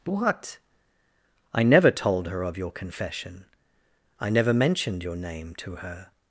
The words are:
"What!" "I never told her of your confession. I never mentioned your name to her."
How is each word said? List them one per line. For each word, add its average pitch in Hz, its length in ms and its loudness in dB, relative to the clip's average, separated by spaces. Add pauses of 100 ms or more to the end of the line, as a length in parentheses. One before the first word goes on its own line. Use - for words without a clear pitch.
"What!" 202 540 -2 (960)
"I 113 80 2
never 139 300 8
told 92 360 0
her 90 140 -6
of 90 160 -4
your 90 140 -6
confession. 92 760 -10 (760)
I 120 120 -4
never 113 200 4
mentioned 120 520 0
your 85 120 -6
name 82 420 -8
to 90 180 -12
her." 90 340 -14 (200)